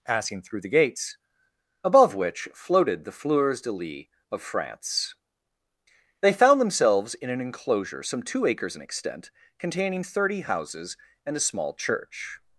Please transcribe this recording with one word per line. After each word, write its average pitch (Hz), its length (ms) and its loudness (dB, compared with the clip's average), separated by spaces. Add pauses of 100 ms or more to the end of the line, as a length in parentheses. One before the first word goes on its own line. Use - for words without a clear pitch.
Passing 107 360 -4
through 101 200 -8
the 95 80 -10
gates, 139 480 0 (680)
above 196 320 8
which 90 380 -2
floated 123 520 0
the 101 60 -10
fleurs 139 500 0
de 120 100 -6
lis 80 340 -8 (260)
of 101 100 -4
France, - 720 -6 (1080)
they 196 120 6
found 269 260 8
themselves 113 540 4
in - 160 -8
an 123 100 -2
enclosure, 113 640 -2
some 123 220 -6
two 247 240 -2
acres 98 280 -2
in 76 60 -14
extent, - 480 -10 (300)
containing 185 440 -4
thirty 196 400 -2
houses 87 540 -6 (300)
and 147 100 -6
a 143 60 -2
small 78 320 -4
church. - 680 -6 (180)